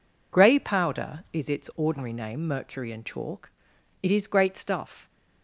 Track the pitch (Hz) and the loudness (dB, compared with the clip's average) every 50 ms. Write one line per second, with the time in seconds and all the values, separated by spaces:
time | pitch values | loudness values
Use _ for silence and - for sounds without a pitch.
0 | _ _ _ _ _ _ - 180 190 233 285 277 - - 208 190 175 151 131 - | _ _ _ _ _ _ 6 8 8 8 8 4 2 0 0 0 0 0 -2 -4
1 | - - 139 160 - - - 160 135 - 147 139 - - - - 151 160 151 139 | -6 -8 -8 -12 -12 -6 -6 -6 -2 -2 -4 -4 -4 -10 -4 -2 0 0 0 -2
2 | 131 117 113 117 113 110 110 143 165 160 143 131 - - - 135 127 117 113 113 | -6 -6 -6 -6 -6 -6 -6 -6 -4 -2 -2 -4 -4 -8 -8 -8 -8 -6 -8 -8
3 | 113 - - 123 117 127 185 - - - _ _ _ _ _ _ _ _ _ _ | -10 -10 -8 -6 -6 -6 -8 -10 -14 -20 _ _ _ _ _ _ _ _ _ _
4 | - 175 202 208 202 - - 196 190 190 190 - - - 196 156 - - - - | 0 2 2 2 0 2 2 2 2 2 0 -6 -4 -4 -4 -4 -4 -12 -16 -20
5 | - _ _ _ _ _ _ _ | -20 _ _ _ _ _ _ _